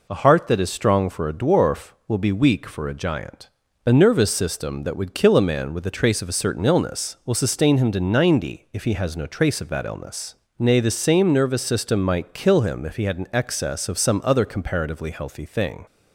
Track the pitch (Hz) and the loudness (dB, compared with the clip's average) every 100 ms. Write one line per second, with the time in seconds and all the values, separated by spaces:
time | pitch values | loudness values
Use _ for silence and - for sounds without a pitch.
0 | _ 101 135 160 - 107 90 - 113 98 | _ 2 4 4 4 0 0 0 2 4
1 | 92 - 78 76 123 190 85 71 - _ | 2 -4 -6 -4 0 4 2 0 -8 _
2 | - 107 104 98 143 101 - - 73 71 | -6 -2 0 2 2 2 -4 -8 -8 -6
3 | 90 73 50 - - _ _ _ - 123 | -6 -6 -10 -18 -20 _ _ _ 2 6
4 | 208 202 104 - 87 - 73 69 73 78 | 6 4 0 0 -4 -4 -8 -6 -6 -6
5 | 95 - 208 175 92 73 67 85 90 - | -8 2 4 4 2 -2 -4 -6 -6 -2
6 | 120 107 90 - 101 62 107 170 78 - | 0 0 -4 -2 -2 0 2 2 0 -6
7 | - - - 117 127 - 151 139 120 98 | -10 -10 -6 -2 -2 2 4 4 2 0
8 | 92 117 175 143 78 57 _ 95 120 92 | 0 2 4 2 0 -10 _ -6 -4 -2
9 | 90 82 73 - 160 - 78 73 57 52 | -4 -6 -10 0 0 0 -6 -6 -6 -10
10 | 50 - - _ _ _ 120 123 113 - | -12 -14 -14 _ _ _ 2 4 2 0
11 | - 170 196 139 135 127 - 117 - 107 | 2 4 4 4 2 -2 -2 -4 0 0
12 | 92 87 - - 190 190 104 64 78 - | 2 0 -4 -2 2 4 2 -4 -8 -4
13 | 101 90 92 120 - - 71 69 - 90 | -4 -4 -4 -4 -4 -6 -4 -4 -6 -2
14 | - 101 - 131 101 104 - 90 78 78 | 0 0 2 0 0 -4 -4 -4 -4 -6
15 | 80 - 69 - 76 - 87 50 - _ | -8 -8 -12 -10 -8 -4 -4 -6 -18 _
16 | _ | _